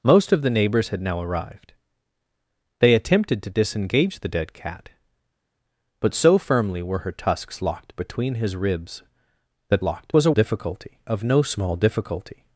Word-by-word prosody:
Most 195 Hz, +2 st, +6 dB
of 195 Hz, -6 st, +5 dB
the 135 Hz, -, +1 dB
neighbors 110 Hz, 0 st, +2 dB
had 100 Hz, -3 st, -5 dB
now 90 Hz, -2 st, -3 dB
arrived. 85 Hz, -1 st, -7 dB, 1.1 s
They 120 Hz, -1 st, +8 dB
attempted 135 Hz, -, +1 dB
to 100 Hz, -, -8 dB
disengage 110 Hz, -, 0 dB
the -, -, -4 dB
dead 80 Hz, -2 st, -4 dB
cat; -, -, -12 dB, 1.1 s
but -, -, +1 dB
so 165 Hz, +4 st, +7 dB
firmly 110 Hz, -, -1 dB
were 95 Hz, +2 st, -4 dB
her -, -, -7 dB
tusks -, -, -4 dB
locked -, -, -6 dB
between 130 Hz, +2 st, -4 dB
his 110 Hz, -5 st, -3 dB
ribs, 90 Hz, -3 st, -4 dB, 0.7 s
that -, -, +3 dB
locked -, -, -3 dB
was 155 Hz, 0 st, +6 dB
a 165 Hz, -, +6 dB
difficulty 110 Hz, -8 st, -2 dB
of 110 Hz, -1 st, -4 dB
no 135 Hz, +5 st, +4 dB
small 95 Hz, -9 st, -3 dB
difficulty. 110 Hz, +4 st, -3 dB
110 Hz, 160 wpm, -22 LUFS, 95-135 Hz, 1.1 s, They